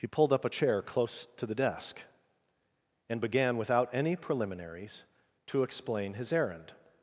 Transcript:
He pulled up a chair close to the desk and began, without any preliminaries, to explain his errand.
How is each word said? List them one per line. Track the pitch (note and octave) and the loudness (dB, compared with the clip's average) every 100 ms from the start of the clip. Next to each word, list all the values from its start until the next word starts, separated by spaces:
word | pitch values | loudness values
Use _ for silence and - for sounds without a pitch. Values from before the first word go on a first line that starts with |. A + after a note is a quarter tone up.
He | A#2 | -2
pulled | - D3+ | 4 6
up | D#3+ | 6
a | A#2+ | 2
chair | - C#3+ G#2 | 2 2 2
close | - - A#2+ - - | 2 0 0 -2 -16
to | - | -6
the | A2 A2 | -4 0
desk | C3 E2+ - - - _ _ _ _ _ _ _ _ _ - | 0 0 -10 -14 -18 _ _ _ _ _ _ _ _ _ -8
and | A#2 | -4
began, | A2+ B2+ B2+ A#2+ | 0 2 2 0
without | G#2+ A#2+ B2 | 2 2 2
any | B2 D#3 | 0 0
preliminaries, | F3 - C#3 G2+ F2+ E2+ E2 G#2 - - _ _ _ - | -2 -2 -2 -2 -4 -10 -12 -12 -14 -20 _ _ _ -2
to | C#3 | 0
explain | B2+ - - G#2+ G2 | 0 -2 -4 -2 -2
his | G2+ A#2+ | -4 0
errand. | E3 B2 E2+ D#2+ - - _ | 0 0 -4 -14 -20 -20 _